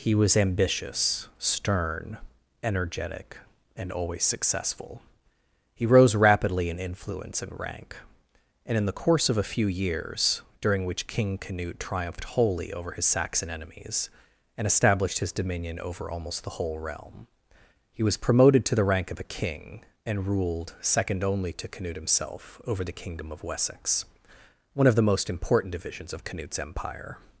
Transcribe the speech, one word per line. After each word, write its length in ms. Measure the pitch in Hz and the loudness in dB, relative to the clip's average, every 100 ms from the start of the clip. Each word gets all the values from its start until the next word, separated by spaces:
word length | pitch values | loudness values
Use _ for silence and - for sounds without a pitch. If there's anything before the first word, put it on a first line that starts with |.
He 120 | 117 | 4
was 200 | 107 104 | 4 6
ambitious, 920 | 107 98 92 92 - - - - - - _ | 6 4 2 2 0 -4 -2 0 -2 -8 _
stern, 800 | - - - 98 82 80 - 110 - _ _ _ | -2 0 0 0 0 -4 -8 -12 -14 _ _ _
energetic, 760 | 120 95 87 - 85 85 - - - _ _ | -2 0 -2 -4 -6 -8 -12 -20 -20 _ _
and 160 | - 92 | -10 -8
always 320 | 87 85 85 | -4 -4 0
successful. 800 | - - - - - - - - _ _ _ _ _ _ _ | 0 2 0 0 -2 -6 -12 -16 _ _ _ _ _ _ _
He 100 | _ | _
rose 300 | 117 127 131 | 8 8 8
rapidly 560 | 104 104 104 98 92 87 | 8 6 6 2 0 -2
in 80 | 85 | -4
influence 640 | 92 90 - 90 82 - | -8 -8 -8 -8 -6 -6
and 160 | - - | -6 -10
rank, 380 | 50 - - - - _ _ _ _ _ | -10 -10 -14 -18 -18 _ _ _ _ _
and 140 | - 113 | -2 0
in 80 | 101 | 0
the 120 | - | 0
course 300 | - 165 - | 2 2 4
of 80 | 110 | 2
a 140 | - | 0
few 160 | - 104 | 0 0
years, 760 | 90 95 80 - - - - - _ | 0 -2 -4 -6 -2 -2 -2 -8 _
during 260 | 107 98 | 0 0
which 200 | 92 90 | -2 -6
King 320 | - - 101 95 | -6 -4 -2 -4
Canute 420 | - 90 87 - | -6 -6 -6 -8
triumphed 440 | - 95 85 - | -6 -4 -4 -8
wholly 500 | - - 113 85 85 | -6 2 2 2 -4
over 200 | 85 87 | -8 -8
his 120 | - | 0
Saxon 460 | 87 90 82 - 85 | 2 2 0 -4 -4
enemies, 580 | 82 80 - - - - - _ _ _ - | -10 -12 -16 -6 -6 -6 -12 _ _ _ -4
and 80 | |
established 540 | 104 - 113 95 92 - | 2 6 6 4 0 -2
his 120 | 95 | -4
dominion 480 | - 92 87 85 85 | -2 -4 -4 -6 -8
over 300 | 90 87 85 | -8 -8 -8
almost 360 | 85 82 - | -8 -6 -8
the 100 | - | -8
whole 240 | - 85 78 | -6 -6 -4
realm, 480 | 78 76 - - 117 _ _ - _ _ _ | -8 -10 -14 -20 -20 _ _ -20 _ _ _
he 80 | - | 0
was 160 | 110 - | 0 2
promoted 480 | - 120 135 135 | 4 8 10 8
to 100 | - | 4
the 140 | 110 98 | 2 4
rank 220 | 95 90 | 2 0
of 80 | - | -8
a 140 | - | -8
king, 480 | - 98 78 - 104 - _ | -4 -4 -6 -12 -16 -20 _
and 220 | - 101 | -4 -2
ruled, 480 | 95 101 90 82 85 - | 0 0 0 -2 -8 -4
second 420 | - - 101 95 | 0 2 0 -2
only 300 | 98 101 90 | 0 -2 -4
to 140 | - - | -6 -10
Canute 280 | - 90 | -8 -8
himself, 640 | 82 80 - - - - - | -6 2 2 2 -10 -16 -12
over 180 | - 98 | -6 -4
the 80 | 87 | -4
kingdom 400 | - - 80 78 | -8 -10 -10 -10
of 120 | 76 | -10
Wessex, 640 | 82 73 - - - - - _ _ - - _ _ | -8 -2 -2 -2 -2 -2 -2 _ _ -20 -20 _ _
one 140 | 139 131 | 4 6
of 80 | |
the 100 | 113 | 6
most 240 | 107 98 - | 4 2 0
important 420 | 90 - 117 92 | -4 2 0 0
divisions 400 | 87 76 - 80 | -8 -8 -12 -10
of 120 | 85 | -10
Canute's 340 | - 85 76 - | -8 -8 -4 -4
empire. 640 | 73 - - - - - - _ | -4 -8 -8 -10 -14 -14 -18 _